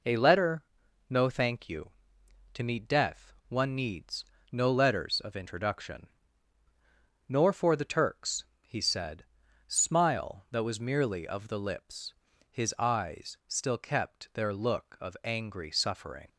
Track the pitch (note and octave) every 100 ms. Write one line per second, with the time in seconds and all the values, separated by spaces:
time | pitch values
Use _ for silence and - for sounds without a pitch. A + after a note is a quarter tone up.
0 | B2 A#2 C3+ F#3 F3 D#3+ _ _ _ _
1 | _ B2+ C3 - B2 A#2+ - D#2 - _
2 | _ _ - - - - A#2+ A#2 A2 D3+
3 | B2 - - - _ B2 C3+ C3+ B2 F2
4 | - - - _ _ B2 B2+ B2+ C3+ G2+
5 | - - G#2+ G2+ F2+ - G#2+ G2 - C2+
6 | - _ _ _ _ _ _ _ _ _
7 | _ _ - C3+ F3+ - F3 D3+ D3 -
8 | B2+ - - - - _ _ A2 - -
9 | E2 D2+ - _ _ _ _ - - E3
10 | E3+ A#2 - - _ A#2 A2+ G#2+ A#2 C#3+
11 | B2+ F#2 D#2+ G2+ G#2 G#2 G2+ F2+ _ -
12 | - _ _ _ _ - A2+ - A#2+ A#2
13 | E2+ - - - _ - C3+ A#2 - C#3+
14 | F2 _ - - G#2+ G2 A#2 G#2+ _ -
15 | F#2 G2 A#2 A2+ A2 G2 D#2 - G#2 F#2+
16 | - C2 -